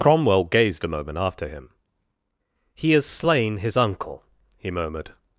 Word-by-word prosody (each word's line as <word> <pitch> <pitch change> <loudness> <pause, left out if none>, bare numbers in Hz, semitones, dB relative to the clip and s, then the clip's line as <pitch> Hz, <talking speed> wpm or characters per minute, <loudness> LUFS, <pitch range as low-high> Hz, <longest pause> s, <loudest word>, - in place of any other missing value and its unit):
Cromwell 145 - +4
gazed 105 -2 +2
a - - -2
moment 75 0 -7
after 95 -4 -4
him. 75 -4 -16 1.0
"He 160 0 0
has 150 -2 +5
slain 120 -13 +1
his 115 +2 -5
uncle!" 110 -8 -1 0.3
he 95 - -8
murmured. 80 -3 -7
95 Hz, 145 wpm, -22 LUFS, 80-125 Hz, 1.0 s, has